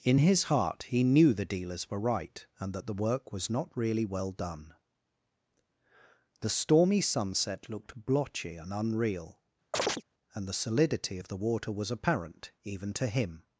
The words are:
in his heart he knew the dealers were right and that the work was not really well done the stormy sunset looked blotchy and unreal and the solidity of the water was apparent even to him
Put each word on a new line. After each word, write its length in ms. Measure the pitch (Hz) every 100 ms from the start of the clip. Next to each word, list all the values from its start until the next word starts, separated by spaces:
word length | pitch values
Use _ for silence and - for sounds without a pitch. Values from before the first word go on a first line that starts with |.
in 140 | 127 135
his 280 | 160 185
heart 400 | - 143 87 -
he 200 | - 123
knew 300 | 127 139 160
the 100 | 101
dealers 460 | 92 95 90 90 -
were 100 | 101
right 460 | 113 110 78 - - _
and 160 | 98
that 120 | 95 -
the 160 | 98
work 320 | 107 131 -
was 160 | 98 -
not 260 | 117 170 -
really 300 | 113 110 110
well 260 | 95 95
done 400 | 95 90 80 78 - _ _ _ _ _ _ _ _ _ _ _ _ _ _ _ _
the 80 | 110
stormy 540 | - - 156 180 202
sunset 680 | - 127 98 92 - 95 -
looked 380 | 107 - 117 110
blotchy 500 | 139 131 - 85 85
and 160 | 85
unreal 680 | 101 113 110 113 90 82 - _ _ _ - - - _ _ _
and 160 | 107 95
the 60 |
solidity 640 | - 110 117 156 113 - 92
of 100 | -
the 140 | 98
water 320 | 110 113 -
was 180 | 101 104
apparent 640 | 117 - 139 80 - - _
even 280 | 104 98 101
to 140 | 98 127
him 360 | 117 98 80 _